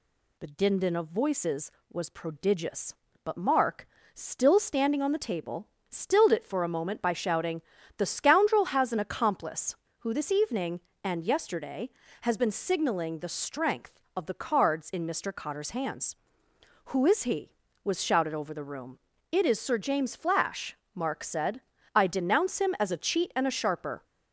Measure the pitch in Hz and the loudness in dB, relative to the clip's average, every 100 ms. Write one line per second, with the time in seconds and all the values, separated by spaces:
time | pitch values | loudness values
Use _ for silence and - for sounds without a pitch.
0 | _ _ _ _ 151 147 202 196 185 170 | _ _ _ _ -14 0 2 4 2 0
1 | 160 175 294 285 170 143 - _ _ 170 | -2 0 0 0 -2 -2 -6 _ _ -8
2 | 165 - 165 151 196 185 160 - - - | -8 -8 -10 -2 0 0 -2 -8 -14 -16
3 | _ _ - 165 196 294 127 - - _ | _ _ -8 -4 2 4 2 0 -20 _
4 | _ - - - 262 403 - 269 285 294 | _ -16 -14 2 6 6 4 0 2 2
5 | 277 294 - 170 131 135 214 _ _ - | 0 -2 -4 -6 -4 -8 -10 _ _ -16
6 | - 392 440 - - 190 170 165 165 - | 2 6 6 6 2 -2 0 -2 -4 -2
7 | 180 175 185 165 165 165 _ _ - - | -2 -2 0 0 0 -6 _ _ -20 -4
8 | 190 - 285 339 415 427 381 269 254 226 | -4 2 6 8 6 4 2 2 0 0
9 | 202 - 220 190 160 - - - _ _ | -4 0 0 0 -8 -8 -8 -10 _ _
10 | 226 226 - 392 427 220 175 175 _ _ | -4 -2 0 2 2 0 -2 -6 _ _
11 | 196 175 165 302 - 170 147 139 254 _ | -4 -2 0 -2 -2 -6 -6 -8 -10 _
12 | - - 240 208 233 - - 370 302 185 | -20 -6 -4 0 -2 -2 -2 0 0 0
13 | 165 165 170 - - 285 320 131 - _ | -4 -6 -8 -8 -8 -2 -2 -2 -10 _
14 | _ - 156 180 - 262 185 160 - 180 | _ -10 -8 -8 0 4 4 2 -4 -6
15 | 165 160 202 - 151 143 151 240 262 123 | -4 -4 -6 -8 -8 -8 -8 -6 -6 -6
16 | - - _ _ _ _ _ _ - 269 | -10 -12 _ _ _ _ _ _ -4 2
17 | 277 427 247 156 - _ _ _ 202 185 | 4 2 0 -4 -6 _ _ _ -4 -2
18 | - 180 156 156 147 151 143 143 127 127 | 2 2 2 -2 -6 -8 -8 -8 -10 -16
19 | _ _ _ 349 349 214 - 233 269 285 | _ _ _ 2 2 2 0 -2 0 -2
20 | 262 - 320 370 - - - - _ 180 | -2 -2 0 2 0 -4 -12 -14 _ -4
21 | 160 156 - 165 160 233 _ _ _ 214 | -4 -4 -6 -2 -2 -4 _ _ _ 2
22 | 190 190 175 247 359 - 392 - 196 170 | 2 0 2 2 2 0 -2 0 -2 -2
23 | - 330 349 - 262 - 214 170 147 120 | -2 -2 -2 -2 -2 0 -2 -2 -6 -8
24 | _ _ _ | _ _ _